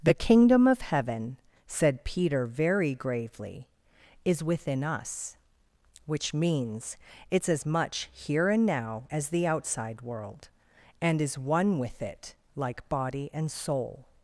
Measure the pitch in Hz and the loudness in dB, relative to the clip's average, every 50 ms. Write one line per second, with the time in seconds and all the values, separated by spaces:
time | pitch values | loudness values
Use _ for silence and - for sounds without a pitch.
0 | - - 254 - - - 226 233 240 240 254 247 247 262 262 - - - 165 143 | 6 4 4 4 6 6 8 8 10 8 8 8 8 6 4 2 0 0 0 0
1 | 123 123 117 113 110 120 131 _ _ _ _ _ _ - - - 170 147 135 127 | 0 0 -6 -6 -6 -8 -10 _ _ _ _ _ _ -12 -2 2 2 2 2 2
2 | _ - - 180 180 165 143 131 123 117 117 143 156 170 190 202 175 147 131 123 | _ -6 -2 0 0 2 2 0 0 -2 -2 0 2 2 2 2 2 0 -2 -4
3 | - 131 123 120 117 110 - - 104 98 - - 131 _ _ _ _ _ _ _ | -4 -4 -4 -4 -6 -8 -10 -12 -12 -12 -12 -14 -18 _ _ _ _ _ _ _
4 | - - _ - _ 180 180 147 160 160 170 160 - 156 135 131 143 156 156 113 | -20 -20 _ -4 _ 0 0 0 0 -2 -2 -2 -2 -4 -2 -2 -2 -2 -4 -6
5 | - - - - - - - _ _ _ _ _ _ _ _ _ _ _ _ - | -8 -10 -10 -10 -12 -12 -14 _ _ _ _ _ _ _ _ _ _ _ _ -18
6 | _ 147 156 143 - - - 151 165 175 160 143 123 113 107 113 - - - - | _ -6 -4 -4 -4 -4 -2 0 2 2 2 0 -2 -4 -6 -8 -10 -12 -14 -14
7 | - - - - - - 180 190 - - 165 139 - 151 156 165 151 - - - | -18 -20 -20 -20 -6 -2 -2 0 2 2 -2 0 0 -2 0 0 0 -2 -4 -8
8 | - - - - - - 147 156 175 196 208 226 226 208 160 127 113 110 110 110 | -10 -10 -14 -14 -6 -2 0 2 2 2 2 2 2 2 2 -2 -4 -6 -8 -10
9 | 127 - 151 156 143 147 170 170 175 165 160 147 - - - 123 113 113 113 110 | -8 -6 -6 -6 -4 -2 -2 0 0 0 0 -2 -2 -6 -6 -6 -6 -8 -8 -10
10 | 123 120 120 110 104 101 - - - - _ _ _ _ _ - - - _ _ | -10 -10 -10 -8 -10 -12 -14 -16 -20 -20 _ _ _ _ _ -20 -20 -20 _ _
11 | 135 - 135 151 151 139 - 139 131 135 156 170 190 208 190 143 123 113 - - | 0 0 2 2 0 -2 -4 -6 -2 0 0 2 2 2 2 0 -2 -4 -6 -8
12 | - 104 - - - - - _ _ _ _ 143 139 123 120 - - _ 151 139 | -8 -10 -10 -12 -18 -20 -20 _ _ _ _ -6 -6 -4 -6 -8 -6 _ -4 -2
13 | 131 131 135 139 139 143 - 151 156 151 - - - - 147 135 117 - - 139 | -2 -4 -4 -6 -8 -6 -6 -6 -6 -4 -6 -8 -4 -2 -2 -2 -2 -6 -10 -16
14 | 127 _ _ _ | -20 _ _ _